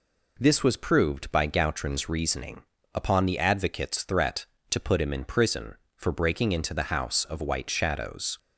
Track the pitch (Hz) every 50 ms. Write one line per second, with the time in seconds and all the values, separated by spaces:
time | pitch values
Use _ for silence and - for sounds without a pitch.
0 | _ _ _ _ _ _ _ - 120 147 147 - - 131 117 - - - 170 151
1 | 95 73 69 67 - - - 78 78 76 - 87 80 76 73 - - 73 69 69
2 | - - 82 82 80 78 - 67 64 67 - - _ _ _ _ _ _ _ -
3 | - - 98 92 95 92 92 - 82 92 101 98 92 82 - - 65 - - -
4 | - - 95 90 78 62 - - - _ _ _ _ _ - - - - 101 82
5 | 78 71 71 67 65 - - 120 117 - - 62 57 53 - _ _ _ _ _
6 | - 92 80 - 85 82 82 - 123 107 90 82 80 - 76 78 73 - 80 71
7 | 64 60 - - - - 80 76 78 71 67 65 67 - - - 90 80 71 58
8 | 55 - - - - - - - _ _ _